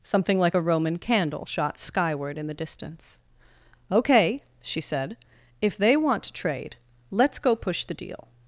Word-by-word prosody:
Something 195 Hz, -1 st, +2 dB
like 175 Hz, 0 st, +3 dB
a 180 Hz, -, +3 dB
Roman 165 Hz, 0 st, +1 dB
candle 180 Hz, -7 st, 0 dB
shot 150 Hz, -, -2 dB
skyward 150 Hz, -5 st, -1 dB
in 150 Hz, -, -6 dB
the 150 Hz, -, -6 dB
distance. 160 Hz, +1 st, -10 dB, 0.7 s
"Okay!" 235 Hz, +2 st, +5 dB, 0.2 s
she 125 Hz, +7 st, -4 dB
said. 135 Hz, -5 st, -3 dB, 0.5 s
"If 210 Hz, -, +1 dB
they 220 Hz, +7 st, +6 dB
want 290 Hz, -7 st, +2 dB
to -, -, -6 dB
trade, 150 Hz, -7 st, -5 dB, 0.4 s
let's 255 Hz, +6 st, +3 dB
go 245 Hz, -4 st, +3 dB
push 185 Hz, -6 st, -3 dB
the -, -, -6 dB
deal 180 Hz, 0 st, -12 dB
175 Hz, 165 wpm, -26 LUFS, 155-215 Hz, 0.7 s, they